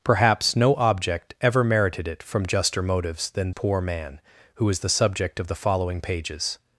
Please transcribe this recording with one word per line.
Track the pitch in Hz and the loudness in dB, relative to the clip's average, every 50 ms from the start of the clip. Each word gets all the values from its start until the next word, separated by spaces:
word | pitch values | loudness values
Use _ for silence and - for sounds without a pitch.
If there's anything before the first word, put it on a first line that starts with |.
| _ | _
Perhaps | - 117 95 120 113 107 - - - - | 4 4 6 6 4 4 4 0 0 2
no | 117 117 131 143 | 4 4 4 4
object | - 123 113 104 92 92 92 85 82 _ _ - _ | 4 2 2 2 0 -2 -4 -4 -6 _ _ -8 _
ever | - 123 120 131 120 | 0 2 2 4 2
merited | 113 110 107 101 92 - - 82 | 4 4 4 2 2 0 -4 -8
it | 82 80 _ - | -8 -8 _ -12
from | - - 107 95 | -4 -2 -2 -2
juster | 92 - 98 92 - - 98 | 0 -2 0 0 -2 -2 -2
motives | 92 92 92 92 87 85 82 - - - | -2 0 -2 -2 -2 -4 -6 -6 -10 -6
than | _ 101 92 92 | _ -4 -4 -4
poor | 90 - - 104 98 95 | -4 -4 -2 -2 0 0
man, | 90 90 87 82 78 71 71 - _ _ _ - - _ _ | -2 -2 -4 -6 -8 -10 -14 -18 _ _ _ -20 -20 _ _
who | - 113 104 | -2 0 0
is | 95 - | 0 -2
the | - 95 | -2 -2
subject | - - 117 104 95 - 95 87 _ - | 0 2 2 0 2 -2 -4 -4 _ -8
of | 90 | -6
the | 82 85 | -6 -6
following | - - 104 95 92 90 90 90 87 | -4 0 0 0 0 0 -2 -4 -6
pages. | - - 92 85 80 - 78 78 - - - _ _ _ _ | -4 -4 -6 -6 -6 -8 -10 -8 -8 -8 -8 _ _ _ _